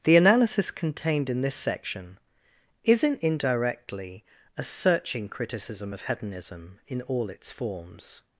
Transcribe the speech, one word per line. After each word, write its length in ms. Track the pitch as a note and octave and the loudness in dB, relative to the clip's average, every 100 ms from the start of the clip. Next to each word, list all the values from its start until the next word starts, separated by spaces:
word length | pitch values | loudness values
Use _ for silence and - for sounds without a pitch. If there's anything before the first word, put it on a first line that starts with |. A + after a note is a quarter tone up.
The 120 | - | 8
analysis 560 | E3+ F3+ A#3+ A#3 - - | 8 10 6 4 2 -2
contained 580 | - D#3+ D3+ D#3+ D3+ C3 | -2 -4 -2 -2 0 0
in 120 | B2 | 0
this 140 | C3+ | 0
section 600 | - - F#2 - G2+ F2+ F#2 _ _ _ _ _ _ | 0 -2 -2 -6 -10 -12 -18 _ _ _ _ _ _
isn't 380 | - A#3 D4 C#4+ | 2 4 4 0
indirectly 1040 | D#3+ D#3 C3 A#2+ A#2+ - - G2 F#2 F#2 _ _ _ - | 0 0 0 2 0 -4 -10 -10 -10 -14 _ _ _ -8
a 80 | |
searching 640 | C3+ - F#3 F3 - A#2+ G2+ | -4 2 2 2 0 -6 -6
criticism 640 | - A#2+ A2 - G2+ G2+ | -6 -6 -6 -6 -8 -6
of 120 | G2+ | -8
Hedonism 760 | - A#2 G#2 F#2 - F2 E2+ F#2 _ | -6 -4 -4 -8 -10 -12 -14 -18 _
in 160 | B2+ | -8
all 280 | B2 B2+ G#2+ | -4 -4 -4
its 200 | F#2 - | -8 -14
forms. 760 | - A#2 F#2 E2+ F2+ - - _ | -8 -6 -6 -10 -16 -16 -18 _